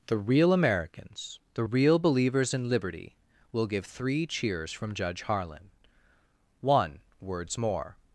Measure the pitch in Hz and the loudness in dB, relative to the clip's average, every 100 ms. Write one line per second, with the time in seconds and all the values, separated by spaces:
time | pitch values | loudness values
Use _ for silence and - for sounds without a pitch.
0 | - 110 101 135 175 185 147 92 80 - | -2 -2 2 4 6 4 4 2 -4 -14
1 | - - - - _ - 113 127 143 165 | -20 -16 -16 -18 _ -4 0 4 4 6
2 | 170 131 127 135 127 135 123 120 95 82 | 4 4 2 2 0 -2 0 0 -2 -8
3 | - _ _ _ _ 113 110 101 - - | -14 _ _ _ _ -2 0 -2 -4 -6
4 | 127 143 160 - 113 87 80 - 110 101 | -2 -2 -2 -2 -2 -2 -6 -8 -8 -4
5 | 90 87 - 104 85 76 98 _ _ _ | -4 -4 -2 -2 -4 -12 -20 _ _ _
6 | _ _ _ _ _ _ 127 139 82 71 | _ _ _ _ _ _ 2 2 2 -6
7 | _ _ 95 90 85 - 113 90 71 - | _ _ -8 -6 -6 -4 -2 -2 -6 -14
8 | _ | _